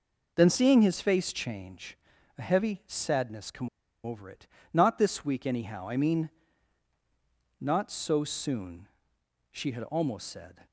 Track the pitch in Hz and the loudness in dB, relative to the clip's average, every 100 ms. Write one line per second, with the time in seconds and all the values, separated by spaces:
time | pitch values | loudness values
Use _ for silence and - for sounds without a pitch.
0 | _ _ _ - 175 - 254 262 208 - | _ _ _ 6 6 6 6 8 6 2
1 | - 190 - - - 104 92 92 - - | 0 0 0 -6 -8 -8 -12 -16 -18 -18
2 | _ _ _ - 117 185 220 196 _ - | _ _ _ -14 2 2 2 -6 _ -8
3 | - 143 120 110 - - 123 _ _ _ | -2 0 -2 -8 -12 -8 -10 _ _ _
4 | 117 110 95 98 - _ _ 165 202 - | -10 -10 -14 -18 -20 _ _ 4 4 4
5 | 208 - 147 131 135 123 104 104 95 127 | 0 0 -4 -2 -2 -4 -4 -8 -4 0
6 | 151 165 156 _ _ _ _ _ _ _ | 2 0 -2 _ _ _ _ _ _ _
7 | _ _ _ _ _ _ 135 175 202 - | _ _ _ _ _ _ -2 0 -2 -8
8 | - 151 147 - - 120 92 85 - _ | 0 0 0 -6 -4 -4 -6 -12 -20 _
9 | _ _ _ _ _ - 147 117 113 160 | _ _ _ _ _ -8 -8 -6 -6 -2
10 | 151 101 - - 85 - _ | -2 -4 -12 -16 -18 -20 _